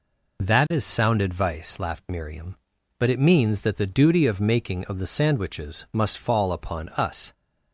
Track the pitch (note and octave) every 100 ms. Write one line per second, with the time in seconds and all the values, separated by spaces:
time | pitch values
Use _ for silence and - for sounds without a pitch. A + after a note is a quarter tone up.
0 | _ _ _ _ F#2+ A2+ D3+ E3 - -
1 | A2+ A2+ G2 F2+ F#2 D#2 - - F2 D#2+
2 | - F2 D2+ D#2 E2 F#2+ _ _ _ _
3 | A#2+ B2 C#3+ F3+ A2 G2+ A2 - G2 C3+
4 | D3+ F3 C3+ F#2+ G#2 A#2 - F#2 - F#2+
5 | F#2 - D3+ C#3 F2+ - D2+ - - A2
6 | G#2+ - - A2+ F#2+ F2 - D#2+ D#2+ -
7 | G2+ - - _ _ _ _